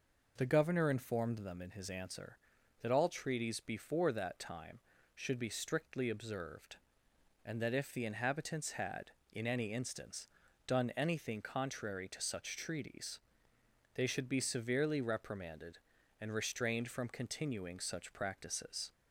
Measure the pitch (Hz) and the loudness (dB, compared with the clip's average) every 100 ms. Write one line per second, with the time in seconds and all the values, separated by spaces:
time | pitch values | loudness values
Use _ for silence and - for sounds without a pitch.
0 | _ _ _ - 127 151 156 175 156 131 | _ _ _ -2 6 6 8 6 6 4
1 | - 117 117 113 98 87 90 101 95 92 | 2 2 2 0 -2 -4 -6 -6 -4 -4
2 | 92 - 95 - _ _ _ _ 117 131 | -6 -8 -10 -14 _ _ _ _ 6 6
3 | 170 - 139 123 117 110 - 110 - 151 | 6 2 0 2 2 -2 -2 -4 0 2
4 | 175 110 90 - - 85 82 120 _ - | 4 2 -2 -4 -8 -8 -10 -14 _ -20
5 | _ - - 123 117 - - 160 - - | _ -8 -2 0 0 -2 0 -2 0 -2
6 | 123 107 113 101 80 87 - - _ _ | 0 0 -2 -4 -4 -10 -14 -18 _ _
7 | _ _ _ _ - 113 117 131 139 127 | _ _ _ _ -6 0 2 2 0 -2
8 | 113 107 123 143 - 160 - - 98 - | -2 2 0 0 -2 -4 -4 -2 -2 -4
9 | - _ _ - 117 123 107 113 123 - | -10 _ _ -2 0 2 0 0 -2 -6
10 | 60 - - - - _ - 127 123 - | -8 -10 -12 -20 -20 _ 2 4 4 2
11 | 156 160 - 107 - 131 135 - 110 95 | 0 0 -2 -4 -2 -2 -2 -2 -4 -4
12 | 95 - - 92 - - - 160 113 - | -6 -4 -4 -4 -6 -8 -4 -4 -6 -8
13 | - - _ _ _ _ _ _ _ - | -10 -10 _ _ _ _ _ _ _ 0
14 | 127 - 127 135 - 123 117 127 151 151 | 2 2 2 0 2 0 2 4 4 2
15 | 117 110 - 104 85 78 82 82 _ _ | 2 0 -2 -6 -4 -8 -10 -14 _ _
16 | _ _ 107 110 - - 117 117 120 - | _ _ -2 0 0 2 2 2 0 -2
17 | 120 - 120 - 151 110 87 92 - 87 | -4 -2 -4 -2 -2 -2 -4 -4 -4 -4
18 | - - 98 95 - 98 - - - _ | -8 -2 -2 -2 -4 -4 -4 -6 -8 _
19 | _ | _